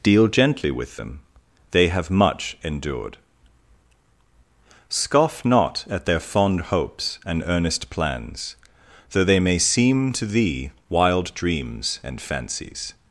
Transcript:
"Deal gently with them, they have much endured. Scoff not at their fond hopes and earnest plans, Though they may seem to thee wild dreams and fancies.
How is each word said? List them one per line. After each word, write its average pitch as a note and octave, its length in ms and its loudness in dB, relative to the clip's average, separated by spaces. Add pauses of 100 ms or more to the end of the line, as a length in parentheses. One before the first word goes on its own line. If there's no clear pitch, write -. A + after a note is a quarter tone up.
"Deal G#2+ 240 6
gently B2+ 440 2
with A#1+ 260 -8
them, A#1 240 -12 (520)
they F2+ 180 6
have F2+ 200 -2
much F#2+ 540 2
endured. C#2 540 -6 (1700)
Scoff - 560 0
not A#2+ 440 2
at F#2+ 160 -6
their E2+ 140 2
fond G2 440 0
hopes - 640 -4
and E2 220 -2
earnest E2+ 420 -2
plans, B1 680 -6 (560)
Though F#2+ 120 2
they F#2+ 140 4
may F2+ 180 2
seem C3 560 2
to - 120 -6
thee F2+ 480 -2 (160)
wild F2+ 440 2
dreams C2+ 680 -4
and B1+ 180 -10
fancies. - 720 -10 (180)